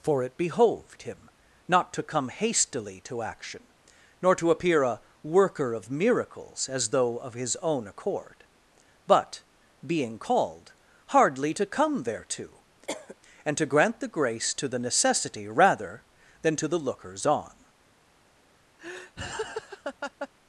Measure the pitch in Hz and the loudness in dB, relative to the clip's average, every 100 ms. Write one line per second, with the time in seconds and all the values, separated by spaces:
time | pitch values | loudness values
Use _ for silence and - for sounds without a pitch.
0 | - 139 123 - 170 147 233 98 - - | 0 0 -2 -4 -4 4 2 2 -10 -14
1 | 123 98 - _ _ _ - 180 - - | -14 -14 -18 _ _ _ 2 2 2 -8
2 | - 156 127 - 226 220 - 135 101 95 | -2 -2 -2 -4 -2 0 0 -4 -8 -14
3 | - 120 107 82 - - - _ _ _ | -10 -6 -6 -8 -14 -16 -18 _ _ _
4 | _ _ 180 180 170 160 180 160 131 110 | _ _ 2 4 2 2 4 4 4 0
5 | - _ 151 175 190 - 127 113 101 139 | -10 _ 2 4 4 2 -4 -4 -6 0
6 | 220 175 104 - - - - 131 120 135 | 2 2 0 -10 -14 -8 -4 -2 0 2
7 | 123 117 131 117 123 - 170 143 101 - | 2 -2 -10 -8 -4 -2 0 -2 -4 -6
8 | 202 135 - - - _ _ _ _ _ | -4 -4 -8 -20 -20 _ _ _ _ _
9 | - 185 - - _ _ _ _ 139 165 | 4 4 4 -14 _ _ _ _ -4 -2
10 | 117 113 - 240 104 82 - - _ _ | -2 -6 0 0 0 -6 -20 -20 _ _
11 | - 277 202 131 151 156 202 - 311 269 | 2 4 4 2 -4 -2 -4 0 0 0
12 | 117 101 - - 98 - _ _ - - | -4 -6 -8 -12 -12 -16 _ _ -12 -12
13 | - - - - 151 151 147 143 190 - | -14 -20 -20 -8 -4 -2 2 4 4 0
14 | 254 175 127 113 - - 139 123 123 - | -6 0 0 0 -4 -4 -4 -4 -2 2
15 | 262 - - 110 104 117 190 120 92 95 | 2 0 -4 -10 -4 6 6 6 -6 -12
16 | _ _ - _ 160 160 156 170 131 104 | _ _ -20 _ -2 0 -2 0 -2 -6
17 | 92 98 143 135 80 - _ _ _ _ | -12 -2 2 2 -2 -20 _ _ _ _
18 | _ _ _ _ _ _ _ _ 339 370 | _ _ _ _ _ _ _ _ -16 -16
19 | 359 - - - 440 440 - 403 294 - | -16 -14 -12 -8 -8 -8 -12 -12 -12 -8
20 | 277 _ 285 _ | -12 _ -12 _